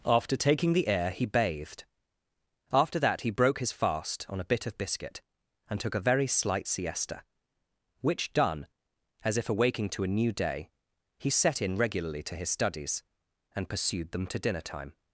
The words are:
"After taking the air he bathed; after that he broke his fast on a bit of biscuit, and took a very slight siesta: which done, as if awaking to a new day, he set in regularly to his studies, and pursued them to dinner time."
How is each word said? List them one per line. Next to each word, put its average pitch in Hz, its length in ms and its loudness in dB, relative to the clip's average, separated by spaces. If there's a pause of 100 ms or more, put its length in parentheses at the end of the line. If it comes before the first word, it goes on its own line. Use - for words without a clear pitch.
"After 117 300 4
taking 151 380 4
the 170 140 2
air 92 240 2
he 123 140 0
bathed; 95 600 -2 (880)
after 151 260 4
that 113 220 2
he - 80 0
broke 127 300 4
his - 120 -2
fast - 580 -2
on 98 100 -4
a 90 60 -4
bit - 200 0
of - 120 -6
biscuit, - 440 -6 (480)
and 104 100 -2
took 113 140 -2
a 107 60 0
very 127 260 4
slight 98 420 0
siesta: - 580 -4 (800)
which 160 300 0
done, 80 360 2 (560)
as 107 120 0
if 117 140 -2
awaking 110 400 2
to - 140 -2
a 95 40 2
new 110 240 2
day, 78 380 -4 (480)
he 143 120 -2
set - 320 2
in 95 140 0
regularly 85 480 -2
to - 120 -8
his 87 140 -4
studies, 80 540 -4 (500)
and 95 140 -4
pursued 87 440 -4
them 92 160 -2
to - 120 -4
dinner 92 220 -2
time." 69 340 -10 (180)